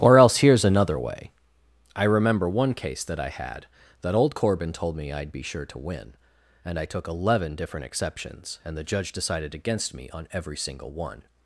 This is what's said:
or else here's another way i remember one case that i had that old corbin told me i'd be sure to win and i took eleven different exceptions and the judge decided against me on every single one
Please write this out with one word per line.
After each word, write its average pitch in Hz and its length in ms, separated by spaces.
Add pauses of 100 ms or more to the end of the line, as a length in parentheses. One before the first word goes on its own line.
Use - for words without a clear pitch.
or 123 160
else 127 200
here's 131 280
another 95 320
way - 340 (640)
i 101 100
remember 107 440
one 123 240
case - 300
that 80 160
i 69 100
had - 380 (340)
that 90 140
old 120 180
corbin 85 400
told 82 240
me 73 140
i'd 73 200
be 65 120
sure 73 240
to - 100
win 69 380 (500)
and 85 140
i 78 60
took 87 220
eleven 87 480
different 76 300
exceptions - 800
and 82 100
the 82 80
judge 98 280
decided 80 420
against 104 400
me 64 160
on 82 220
every 78 260
single 67 320
one 76 320 (240)